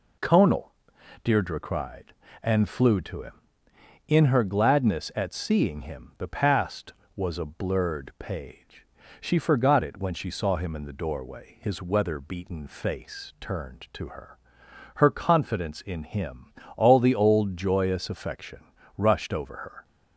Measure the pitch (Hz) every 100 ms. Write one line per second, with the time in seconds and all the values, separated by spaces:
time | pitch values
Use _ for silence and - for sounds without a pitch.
0 | _ _ - 170 196 76 - _ _ _
1 | - - - 107 85 78 - 82 65 60
2 | - _ - - 113 110 104 - 127 101
3 | - 73 62 - _ _ _ _ - _
4 | _ 151 147 131 101 101 113 143 123 85
5 | - - 92 - - - 107 73 73 71
6 | 64 _ 92 - 143 135 95 - - _
7 | _ - 92 82 78 - 92 95 90 76
8 | 69 _ - 90 71 - _ - _ _
9 | - - - 170 - 135 127 143 76 95
10 | 95 87 95 - 101 90 85 78 73 71
11 | 80 73 65 62 - - 107 90 90 104
12 | 92 76 73 90 87 80 73 - 101 76
13 | - - - _ - 90 67 62 - -
14 | 80 - - - _ _ - - - -
15 | 147 - - 170 - 101 80 - - 85
16 | 78 104 78 65 - - - - 113 131
17 | 127 113 107 107 101 87 95 95 95 90
18 | - 92 92 - - - - _ - -
19 | 107 104 - 82 67 - - - _ _
20 | _